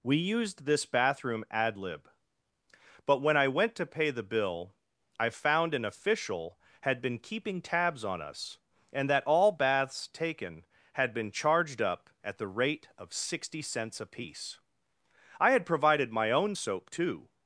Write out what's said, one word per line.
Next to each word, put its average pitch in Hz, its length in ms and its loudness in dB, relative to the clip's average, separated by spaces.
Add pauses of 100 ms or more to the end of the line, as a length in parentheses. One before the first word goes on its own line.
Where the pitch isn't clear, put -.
We 131 140 4
used 196 480 -2
this 147 220 2
bathroom 123 640 0
ad 110 260 0
lib.: 90 320 -8 (960)
but 139 160 4
when 151 160 4
I 139 100 4
went 175 280 0
to 175 100 -4
pay 156 240 -2
the 120 140 -6
bill 95 480 -2 (480)
I 113 80 2
found 156 460 0
an 120 100 -2
official 101 720 -4 (260)
had 123 180 -2
been 123 160 -2
keeping 208 420 -8
tabs 170 420 -2
on 92 200 -4
us, - 380 -12 (340)
and 139 160 -2
that 139 160 2
all 180 260 6
baths 135 560 0
taken 101 560 -8 (300)
had 127 180 0
been 107 200 -4
charged 151 500 0
up 90 280 -2 (140)
at 101 140 -8
the 107 100 -6
rate 120 400 -2 (100)
of 98 140 -14
sixty - 480 -8
cents 113 400 -6
apiece. - 580 -12 (800)
I 220 140 6
had 233 140 4
provided 147 480 4
my 110 180 2
own 190 240 2
soap 98 380 -6
too! 117 380 -4 (160)